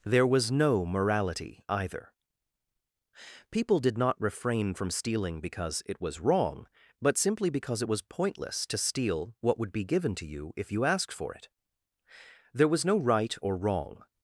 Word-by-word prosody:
"There 125 Hz, +4 st, +5 dB
was 130 Hz, -2 st, +4 dB
no 140 Hz, -9 st, +4 dB
morality, 95 Hz, 0 st, -1 dB
either. 100 Hz, -2 st, -4 dB, 1.4 s
People 220 Hz, -4 st, +3 dB
did 130 Hz, -5 st, +1 dB
not 125 Hz, +1 st, +2 dB
refrain 105 Hz, -1 st, -1 dB
from 95 Hz, 0 st, -4 dB
stealing 90 Hz, -4 st, -2 dB
because -, -, -4 dB
it -, -, -7 dB
was -, -, -5 dB
wrong, -, -, +1 dB, 0.3 s
but 145 Hz, -, +3 dB
simply 200 Hz, -2 st, +3 dB
because 130 Hz, -6 st, -3 dB
it 120 Hz, -, -2 dB
was 110 Hz, -2 st, 0 dB
pointless 180 Hz, -, -3 dB
to -, -, -2 dB
steal 115 Hz, -2 st, 0 dB
what 120 Hz, 0 st, +2 dB
would 115 Hz, -5 st, -4 dB
be 105 Hz, -2 st, -3 dB
given 155 Hz, -, 0 dB
to 85 Hz, -, -7 dB
you 75 Hz, +1 st, -11 dB
if 100 Hz, 0 st, -7 dB
you 110 Hz, +5 st, 0 dB
asked 185 Hz, +3 st, +2 dB
for -, -, -7 dB
it. -, -, -20 dB, 1.0 s
There 150 Hz, +2 st, +6 dB
was 165 Hz, +1 st, +2 dB
no 205 Hz, +3 st, +5 dB
right 115 Hz, -, +2 dB
or 100 Hz, -1 st, -1 dB
wrong. 95 Hz, -5 st, -3 dB
115 Hz, 170 wpm, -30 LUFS, 100-140 Hz, 1.4 s, There